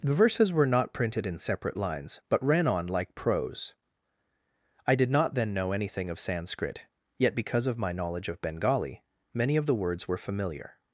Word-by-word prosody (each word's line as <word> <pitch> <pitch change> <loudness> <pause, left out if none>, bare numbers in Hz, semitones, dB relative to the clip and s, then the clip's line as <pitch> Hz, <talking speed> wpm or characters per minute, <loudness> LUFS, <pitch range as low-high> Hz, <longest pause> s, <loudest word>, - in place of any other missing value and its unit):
The 140 -1 +2
verses 220 +1 +6
were 155 -4 +5
not 125 -1 +2
printed 115 -3 -1
in 90 -3 -5
separate 90 - -3
lines, 90 -8 -5
but - - +2
ran 155 +4 +4
on 90 - +1
like 90 0 -3
prose. - - -2 1.1
I 130 - +6
did 130 -1 +3
not 145 +2 +3
then 115 -5 0
know 95 0 -1
anything 100 -2 -3
of 85 - -6
Sanskrit, 90 -1 -4 0.4
yet - - +4
because 120 +1 0
of 125 -3 -1
my 95 -5 -1
knowledge 90 -1 -4
of 85 - -6
Bengali 80 0 -1 0.3
many 120 +5 +2
of 155 -1 +2
the 140 - +4
words 90 -5 -3
were 90 0 -1
familiar. 100 -7 -6
100 Hz, 185 wpm, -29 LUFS, 90-130 Hz, 1.1 s, verses